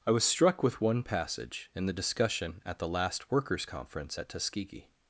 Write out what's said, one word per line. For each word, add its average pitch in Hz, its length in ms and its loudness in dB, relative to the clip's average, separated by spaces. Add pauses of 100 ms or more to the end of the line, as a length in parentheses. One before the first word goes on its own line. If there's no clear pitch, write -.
I - 40 2
was 113 140 6
struck - 400 4
with 127 180 2
one 113 220 4
passage - 720 -4
in 92 80 -2
the 95 80 2
discussion 90 720 -2
at 90 140 -6
the 85 100 -2
last 90 420 -2
Workers' 131 360 0
Conference 71 560 -8
at 71 100 -8
Tuskegee. - 600 -8 (220)